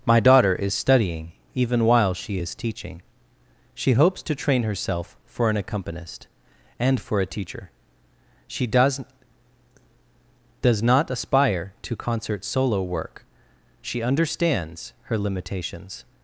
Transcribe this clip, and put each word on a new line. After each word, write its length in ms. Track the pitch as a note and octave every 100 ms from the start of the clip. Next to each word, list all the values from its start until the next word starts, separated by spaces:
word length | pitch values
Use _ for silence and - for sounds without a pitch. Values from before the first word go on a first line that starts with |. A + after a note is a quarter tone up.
My 160 | - A#2
daughter 360 | A2+ C3 G2+
is 180 | F#2 G2
studying 580 | - - C3 F#2+ E2 D#2+ - _
even 320 | B2 A#2+ A#2+
while 300 | A2+ A#2+ G2+
she 240 | F2+ - G2
is 180 | F2 -
teaching. 460 | A#2 - E2+ E2 _ _ _ _ _ _ _
She 200 | - -
hopes 280 | A#2+ E3+ F#3+
to 120 | - C#3+
train 280 | - B2+
herself 540 | A2 G2+ - F2 F2 - _
for 220 | - A2+
an 80 | G#2+
accompanist, 720 | - G#2 - E2 E2+ - - _ _ _ _ _
and 200 | B2+ B2+
for 200 | - G#2
a 60 | F#2+
teacher. 440 | - F#2+ - - _ _ _ _ _ _ _ _
She 200 | - B2
does 340 | B2 C3+ C3+ - _ _ _ _ _ _ _ _ _ _ _ _ _ _ _
does 220 | B2+ G#2+
not 260 | A#2 C3 D#3+
aspire 640 | - - C3+ C3+ F2+ F#2 _
to 140 | - A2+
concert 500 | - A#2 - G#2 -
solo 360 | C3 C3 G2+
work. 440 | F#2 F2 - - _ _ _ _ _ _
She 200 | - B2
understands 920 | A#2 C#3 D#3+ - E3+ A2+ D#2+ E2+ - _
her 140 | - A2
limitations." 880 | G2+ F#2+ - F#2+ F2 F2 F#2+ - - _